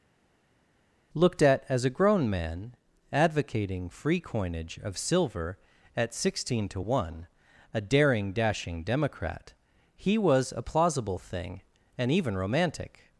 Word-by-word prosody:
Looked 175 0 +4
at 135 -2 +6
as 130 -1 0
a 135 - +3
grown 185 - +4
man, 90 +5 -5 0.4
advocating 110 - +1
free 165 - 0
coinage 90 - -6
of 105 -4 -8
silver 95 - 0 0.4
at 115 0 -1
sixteen 125 - -1
to 95 - -7
one 90 -7 -3 0.5
a 110 - -1
daring 110 -3 +3
dashing 90 -6 -2
Democrat, - - -3 0.4
he 200 +4 +1
was 135 - +3
a - - -7
plausible 140 - +1
thing 90 +1 -10 0.3
and 125 +2 +1
even 165 - +1
romantic. 135 - -1
115 Hz, 125 wpm, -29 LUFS, 95-150 Hz, 0.5 s, at